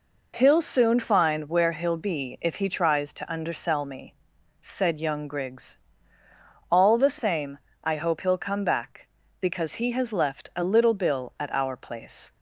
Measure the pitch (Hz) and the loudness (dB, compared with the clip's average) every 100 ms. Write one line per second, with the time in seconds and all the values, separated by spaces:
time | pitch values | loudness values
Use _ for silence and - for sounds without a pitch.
0 | _ _ _ - 269 320 - - 226 233 | _ _ _ 4 6 6 2 2 4 2
1 | - 202 160 156 147 170 170 160 170 170 | 4 4 4 0 0 2 2 0 -2 -2
2 | 196 156 131 123 170 - 196 - 170 147 | -2 -4 -4 -4 -4 -2 -4 0 2 2
3 | 147 - - 165 160 156 - 147 143 135 | -2 -8 -6 -6 -4 -4 0 0 -2 -10
4 | 135 _ _ _ _ _ - - 180 156 | -14 _ _ _ _ _ -4 0 0 0
5 | 156 151 147 143 131 131 - - _ _ | -2 -2 -4 -6 -6 -6 -10 -10 _ _
6 | _ _ _ - - _ _ 180 196 233 | _ _ _ -20 -20 _ _ 4 6 6
7 | 277 - 214 165 143 139 _ _ 160 156 | 4 2 0 -2 -4 -10 _ _ -4 -2
8 | 165 160 185 185 - 202 190 127 120 - | -2 -2 0 -2 -2 -2 0 0 -4 -18
9 | - _ _ _ 180 - 156 - 240 240 | -20 _ _ _ -4 -2 -4 -2 -2 -2
10 | 254 196 147 139 - - 175 220 233 208 | -2 0 -2 -2 -10 -4 2 4 4 2
11 | 175 135 127 - 147 135 135 127 - 117 | 0 0 -4 -8 -4 -2 -2 -4 -10 -12
12 | - - - _ | -6 -6 -6 _